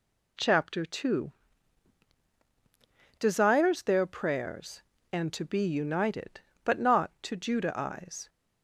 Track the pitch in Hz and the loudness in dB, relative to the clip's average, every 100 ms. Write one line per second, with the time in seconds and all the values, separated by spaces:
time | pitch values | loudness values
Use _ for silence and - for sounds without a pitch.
0 | _ _ _ - - 175 - 180 165 - | _ _ _ -4 2 2 2 -8 -8 -6
1 | 269 180 147 _ _ _ _ _ _ _ | -2 -2 -4 _ _ _ _ _ _ _
2 | _ _ _ _ _ _ _ _ _ _ | _ _ _ _ _ _ _ _ _ _
3 | _ _ 220 185 208 262 349 339 - 190 | _ _ 0 4 6 6 4 2 2 2
4 | 185 - 175 139 120 - - - _ _ | 2 -2 -2 -2 -4 -10 -14 -20 _ _
5 | _ 175 165 - 165 202 196 147 147 160 | _ -4 -4 -4 -4 -2 0 -2 -2 -2
6 | 214 - - - _ _ - 226 240 226 | -2 -4 -12 -20 _ _ -4 0 4 4
7 | - _ - 190 233 233 175 - 139 - | 2 _ -12 -8 -4 -2 -2 -4 -6 -8
8 | 180 - - _ _ _ | -14 -16 -16 _ _ _